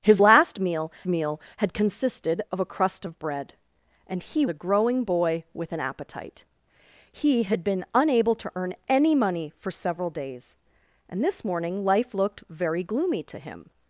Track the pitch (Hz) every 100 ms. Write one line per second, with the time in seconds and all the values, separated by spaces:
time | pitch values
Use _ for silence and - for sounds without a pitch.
0 | - 202 208 233 339 - 190 160 160 -
1 | 185 170 151 156 - - 196 - 208 -
2 | 262 - 165 170 - 190 180 - 190 -
3 | - 165 156 143 143 _ _ _ _ _
4 | - 185 - 302 277 151 175 202 233 254
5 | 214 175 170 165 - - 165 160 131 -
6 | 147 - - - _ _ _ _ _ _
7 | _ - 294 240 190 202 185 190 175 240
8 | 311 240 220 226 - 185 185 - - 262
9 | 311 294 202 175 156 _ 190 - 180 170
10 | 175 156 135 123 - - _ _ _ _
11 | - 180 311 - 214 170 170 190 190 202
12 | 247 190 196 - - 160 170 165 180 226
13 | 359 220 - - 131 87 - _